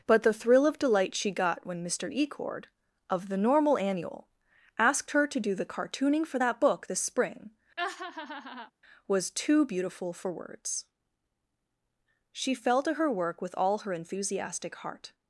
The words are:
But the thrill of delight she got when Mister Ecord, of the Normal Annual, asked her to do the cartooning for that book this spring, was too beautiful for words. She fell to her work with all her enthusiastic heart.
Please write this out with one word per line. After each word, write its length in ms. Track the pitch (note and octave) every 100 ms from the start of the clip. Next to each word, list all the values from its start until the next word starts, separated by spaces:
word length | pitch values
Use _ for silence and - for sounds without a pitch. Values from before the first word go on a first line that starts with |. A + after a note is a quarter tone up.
| -
But 160 | A3+
the 100 | A3+
thrill 320 | A3 A#3 B3+
of 140 | D4+ D4+
delight 360 | C#4 G3+ F#3+
she 160 | - G#3
got 340 | F3+ F3+ E3
when 180 | - F3
Mister 260 | F3 - F#3
Ecord, 560 | B3 D4 - - - - _ _ _ -
of 200 | F3+ G3
the 80 | F#3+
Normal 400 | G#3+ D4+ D4 A3
Annual, 500 | G3 F#3 - - _ _ _ _ _ -
asked 320 | A#3 C#4+ -
her 160 | D4 D4
to 120 | C#4
do 140 | G#3
the 120 | F#3+
cartooning 600 | F3 - - - C#4 D4+
for 140 | D#4+ B3+
that 240 | B3 A3+
book 260 | D4 F3+
this 160 | - F#3
spring, 500 | - - F#3+ A#3+ - _ _ - F4+ F4 F4+ E4 C#4+ D4 B3 B3 A3 _ - - -
was 240 | G3 F3+
too 340 | - - D4+
beautiful 480 | C#4+ F#3 F#3 - F3+
for 200 | F3 F#3+
words. 540 | D#3+ - - - - - _ _ _ _ _ _ _ _ _ _ _ _ _ _
She 220 | - C4
fell 280 | B3+ B3+ B3
to 120 | D4+
her 160 | C#4+ D#4+
work 300 | G3+ E3+ E3
with 140 | F3+ -
all 240 | F#3+ G#3
her 120 | G#3
enthusiastic 840 | E3+ E3 F#3+ G3 F#3+ G3 F3+ F3 -
heart. 360 | E3+ - - _